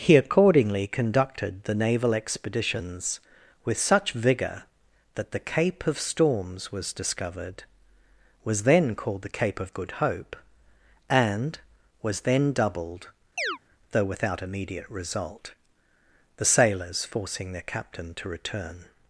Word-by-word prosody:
He 170 - +10
accordingly 130 - +6
conducted 110 -4 -1
the 110 - -1
naval 115 +2 +2
expeditions 90 -4 -3 0.5
with - - -1
such 200 -2 +4
vigour 125 +1 +1 0.5
that - - -6
the - - -4
Cape 170 +3 -1
of 155 -4 0
Storms 95 - 0
was 95 -5 -5
discovered, 90 +1 -6 0.8
was 110 -2 -1
then 140 - +6
called 100 -3 -5
the 100 0 -10
Cape 100 -2 -1
of 95 0 -8
Good - - -7
Hope, - - -2 0.7
and, 130 +3 +2 0.4
was 105 -3 -3
then 135 +3 +3
doubled, 90 -8 -3 0.8
though 100 - +2
without 95 -1 -3
immediate 95 -1 -8
result, 90 -6 -7 0.8
the - - -1
sailors 95 -8 +5
forcing 95 -3 -6
their 90 - -8
captain 85 -1 -9
to 95 - -9
return. 85 0 -8
105 Hz, 125 wpm, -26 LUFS, 95-125 Hz, 0.8 s, He